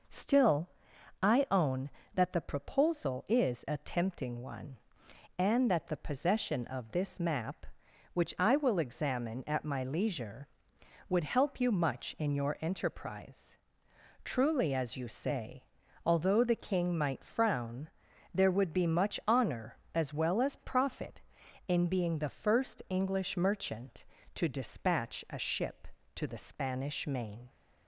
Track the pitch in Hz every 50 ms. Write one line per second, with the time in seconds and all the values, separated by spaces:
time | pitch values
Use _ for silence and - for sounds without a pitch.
0 | _ - - - - - 277 277 269 185 147 147 175 - - _ - - - -
1 | - - - _ - 202 226 269 277 - - 190 160 135 131 131 131 143 - -
2 | - - - - 180 - - 170 - - - 139 - - - 269 294 330 320 -
3 | - 139 127 127 - - 214 254 190 131 123 - - - 151 143 - - - 175
4 | 175 190 - - 131 123 120 120 123 131 117 101 101 139 131 - _ _ - _
5 | - - - - - - _ - 185 202 226 254 262 233 185 160 - - 160 -
6 | - - 147 123 - 170 208 220 - - 156 127 120 - 131 131 113 113 - 175
7 | 196 - - - 170 170 151 123 110 120 - _ - - - - _ _ _ _
8 | - _ - 175 170 - - - 180 208 262 302 294 262 208 175 147 120 - -
9 | 156 139 131 123 120 113 113 131 127 - 151 143 - 151 143 135 131 127 139 165
10 | 214 226 165 - 120 104 107 120 143 _ _ _ _ _ _ _ - - - -
11 | - - 180 180 156 - - 247 277 285 - - 247 247 214 175 170 143 120 -
12 | - - - - 156 147 143 139 139 143 - - - 165 185 - - 165 - -
13 | - - 107 104 - - 131 - - - - _ _ _ _ _ _ _ _ -
14 | - - _ - - - - 247 262 302 320 285 196 147 135 131 127 120 - 135
15 | 127 113 - - - 131 143 127 110 - - 135 _ _ _ _ _ _ _ -
16 | - 165 170 160 151 185 202 220 240 226 233 - - - 202 180 175 180 175 165
17 | 151 139 131 - - - - - 226 214 160 123 117 117 117 123 151 - _ _
18 | _ _ _ - - - - 170 190 190 175 196 196 165 156 185 175 165 160 170
19 | 196 208 - - - - 226 254 240 175 127 113 - 120 - - - - - 170
20 | 160 - 151 147 160 165 185 220 254 285 - - _ - - 254 269 277 - -
21 | - - - - - - _ - - - - - - - 180 175 175 165 185 185
22 | 175 170 165 147 151 143 - - - 214 214 247 262 - - - - _ 185 185
23 | 190 185 196 190 185 - - 175 175 190 208 - - - 110 110 120 131 _ -
24 | - - - - - - - - 175 151 120 135 127 - - - _ 185 175 135
25 | 117 - - - - - 151 127 - - - - 180 - - _ - - - _
26 | _ - _ - 156 - 120 110 - - - - 139 131 127 131 135 147 - -
27 | - 151 139 127 117 107 101 117 123 123 _ _ _ _ _ _ _